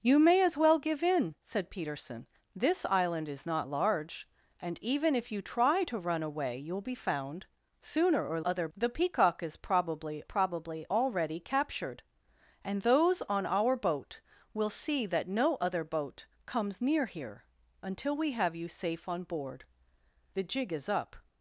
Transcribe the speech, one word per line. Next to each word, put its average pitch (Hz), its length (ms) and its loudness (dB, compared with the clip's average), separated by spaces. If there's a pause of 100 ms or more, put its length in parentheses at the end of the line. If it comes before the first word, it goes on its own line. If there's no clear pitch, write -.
"You 254 140 6
may 339 240 8
as 359 160 4
well 311 220 6
give 302 240 -2
in," 339 380 2
said - 280 -4
Peterson. 147 560 -8 (300)
"This 277 300 0
island 170 440 2
is 139 160 -8
not 156 240 0
large, 156 580 -2 (320)
and 175 220 -6
even 285 340 0
if 233 160 -2
you 120 120 -6
try 311 400 2
to 233 160 -4
run 170 240 -2
away 147 340 -4
you'll 165 240 -6
be 247 140 -6
found, 147 500 -4 (360)
sooner 311 460 2
or 160 140 -2
other. 175 280 -2 (100)
The 233 100 0
Peacock 240 540 2
is 160 160 -8
probably 156 680 -2
probably 165 640 -2
already 185 520 0
captured, 269 640 -4 (600)
and 196 200 -4
those 320 400 4
on 202 200 -2
our 208 320 2
boat 156 440 -2 (340)
will 214 160 0
see 262 380 -2
that 165 200 -2
no 247 280 2
other 175 280 -2
boat 151 420 -4 (200)
comes 208 360 -4
near 285 240 2
here 117 400 -10 (360)
until 220 340 -4
we 302 160 -2
have 190 220 0
you 170 140 -10
safe 165 400 -6
on 180 160 -6
board. 139 400 -8 (680)
The 190 100 -4
jig 220 280 -4
is 147 160 -4
up." 190 280 -2 (240)